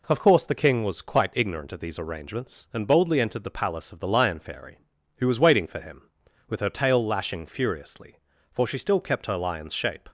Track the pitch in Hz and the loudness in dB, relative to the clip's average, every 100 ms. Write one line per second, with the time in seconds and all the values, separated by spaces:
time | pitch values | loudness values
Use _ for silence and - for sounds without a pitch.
0 | - 151 208 175 - 143 147 120 107 90 | 0 4 6 6 4 2 2 2 0 -4
1 | - 139 98 - 107 80 73 90 85 82 | 0 0 0 0 -2 -4 -8 -8 -8 -8
2 | 80 80 73 113 127 - - 117 104 156 | -8 -8 -8 -8 -10 -16 -8 -6 4 4
3 | 175 151 110 110 98 - 101 82 - 85 | 4 2 0 -2 -8 -4 -4 -4 -10 -8
4 | 92 113 117 80 - 67 - - _ _ | 0 2 2 0 -10 -14 -16 -20 _ _
5 | _ _ 127 117 165 120 82 87 80 73 | _ _ 0 4 6 6 2 -8 -12 -18
6 | _ _ _ _ _ 117 101 - 135 127 | _ _ _ _ _ -4 -4 0 2 4
7 | 110 101 - 87 80 - 123 80 - - | 2 -2 -4 -8 -8 -4 -2 -4 -10 -18
8 | - _ _ _ _ - 120 131 - 196 | -20 _ _ _ _ -4 -2 -2 0 0
9 | - 135 - 92 90 80 78 - 117 78 | 0 -4 -2 -2 -2 -4 -8 -4 -4 -6
10 | - | -18